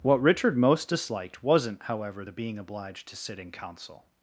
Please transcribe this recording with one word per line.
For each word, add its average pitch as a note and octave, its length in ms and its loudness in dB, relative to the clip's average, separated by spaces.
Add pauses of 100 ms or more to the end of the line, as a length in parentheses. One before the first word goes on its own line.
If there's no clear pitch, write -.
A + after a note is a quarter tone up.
What C3+ 160 6
Richard D3+ 380 4
most B2+ 320 4
disliked G#2 540 -6
wasn't, B2 400 2
however, G2+ 420 -6
the G2 80 -12
being A2 260 -8
obliged G2 520 -12
to - 80 -16
sit G2 240 -12
in F2+ 100 -14
council. F2 540 -14 (180)